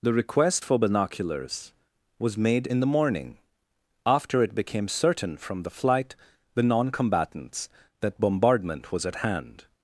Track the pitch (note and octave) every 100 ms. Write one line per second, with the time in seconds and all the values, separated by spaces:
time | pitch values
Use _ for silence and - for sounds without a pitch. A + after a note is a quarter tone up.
0 | A#2+ A#2 A#2 - E3 - - B2 G#2+ G#2
1 | G2 - F2 D2+ C2 - - _ _ _
2 | _ _ A#2 G#2 A2 A#2+ B2+ B2 C3 D3+
3 | D3+ F2 B1+ - _ _ _ _ _ _
4 | A#2 C#3 - C3 A2+ A2 - A2 G2+ -
5 | D#3+ E3+ F#2+ D2+ - F#2+ F2+ - C3 B2+
6 | C3 - - _ _ - A#2+ A#2 B2+ -
7 | A#2+ F2+ D#2 D#2 B1 - - - _ _
8 | G#2+ - G#2+ F#2+ A#2+ B2 F2 D2+ - F2+
9 | F2+ - A2+ F2+ A#1+ A1+ _ _